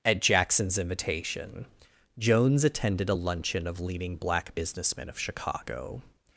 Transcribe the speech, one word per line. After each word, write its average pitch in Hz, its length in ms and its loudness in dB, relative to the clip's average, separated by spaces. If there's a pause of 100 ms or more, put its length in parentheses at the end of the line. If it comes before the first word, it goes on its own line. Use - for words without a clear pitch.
At 107 180 4
Jackson's 92 580 4
invitation 85 880 -6 (500)
Jones 120 460 6
attended 101 460 2
a 101 40 2
luncheon 87 560 -2
of 87 120 -6
leading 90 360 -4
black 87 400 -2
businessmen - 540 -4
of - 100 -12
Chicago. - 840 -8 (360)